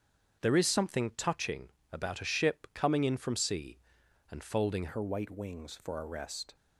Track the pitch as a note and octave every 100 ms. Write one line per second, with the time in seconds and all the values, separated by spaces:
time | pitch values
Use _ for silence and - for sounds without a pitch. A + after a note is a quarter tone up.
0 | _ _ _ _ A2+ D3+ F3+ - F#3+ B2+
1 | A#2 - - - - C#2+ C2 _ _ E2+
2 | F#2 - - - D#3 - - - D3 D3
3 | C#3 C3 - A#2 - F2 C2+ - _ _
4 | _ _ _ D#2 - A2 G#2 F#2+ E2+ A2
5 | G2+ G2 G#2 F#2+ G2 F2 D#2 - - D#2+
6 | D#2+ D#2+ C#2+ - - - _